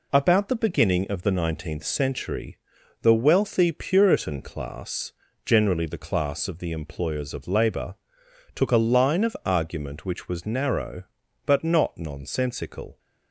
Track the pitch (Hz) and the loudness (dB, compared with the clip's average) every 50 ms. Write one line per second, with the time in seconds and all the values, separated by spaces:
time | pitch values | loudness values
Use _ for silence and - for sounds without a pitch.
0 | _ _ - 190 - 180 175 196 202 - 262 226 - 208 - 143 117 95 90 90 | _ _ 0 2 4 4 4 4 2 0 -2 0 0 0 2 2 4 4 4 2
1 | 98 - 104 87 - 104 95 92 82 82 78 - - 85 78 78 - - - - | 2 -2 -4 0 0 0 2 2 2 0 0 -2 -4 -6 -6 -6 -6 -8 -2 -2
2 | 139 135 131 - - - 76 64 55 - - _ _ _ _ _ _ _ _ _ | -2 -2 -2 -4 -6 -6 -6 -6 -6 -10 -14 _ _ _ _ _ _ _ _ _
3 | - 113 113 113 120 143 165 190 214 - - - 175 170 156 _ - - - 190 | 4 4 4 6 6 4 4 4 2 0 2 2 2 2 0 _ -6 0 4 4
4 | 202 196 170 - - - 73 69 - - - - 64 57 50 60 - - - - | 6 6 4 2 0 -4 -6 -6 -8 -8 -8 -8 -8 -6 -8 -10 -10 -10 -10 -10
5 | - - _ _ _ _ _ _ _ - 117 110 107 104 90 82 82 78 80 80 | -10 -12 _ _ _ _ _ _ _ 2 4 4 4 4 2 0 0 -2 -4 -8
6 | - - - 82 76 73 73 - - - 82 82 90 82 82 80 76 - - - | -6 -2 -2 0 0 -2 -4 -6 -8 -8 -8 -6 -6 -6 -4 -6 -6 -8 -6 -4
7 | 87 82 78 73 73 73 - 69 - 90 92 107 113 113 - - 62 73 95 _ | -4 -2 -2 -4 -6 -6 -8 -10 -4 -2 0 0 0 0 -2 -4 -6 -6 -10 _
8 | _ _ _ _ _ _ _ _ _ _ _ - 135 - 127 113 113 113 120 123 | _ _ _ _ _ _ _ _ _ _ _ -2 0 2 4 2 4 4 4 4
9 | 127 139 156 185 220 233 - - _ 92 92 85 82 78 - 76 73 69 73 76 | 4 4 2 0 0 -2 -4 -4 _ 0 0 0 0 -2 -4 -6 -6 -6 -8 -6
10 | - 95 90 - - - 90 85 - 110 113 127 139 139 104 73 62 57 60 90 | -4 -6 -6 -6 -4 -6 -6 -4 -4 -4 -4 -2 0 0 0 -2 -2 -4 -8 -12
11 | 92 _ _ _ _ _ _ _ _ - 143 139 - 165 170 165 131 - _ - | -12 _ _ _ _ _ _ _ _ 2 2 2 2 2 2 2 2 2 _ -8
12 | 85 76 71 69 69 - - - 127 127 - - 82 - - - 57 50 - _ | -8 -6 -6 -8 -10 -6 -4 -2 -2 -2 -2 -6 -8 -8 -8 -10 -12 -12 -14 _
13 | _ _ _ _ _ _ | _ _ _ _ _ _